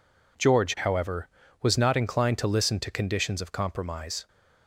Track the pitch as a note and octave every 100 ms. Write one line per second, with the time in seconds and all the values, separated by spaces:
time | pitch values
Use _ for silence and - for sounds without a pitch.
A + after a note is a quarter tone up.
0 | _ _ _ _ C3+ B2+ F#2+ - G2+ F#2
1 | F2+ F2+ - _ - _ A#2+ G#2 B2 C3
2 | A#2 - A#2+ A#2 G#2+ G#2+ - G#2 - -
3 | G2+ G2+ - F#2 F2+ - G2 - F2 E2
4 | D#2+ - - _ _ _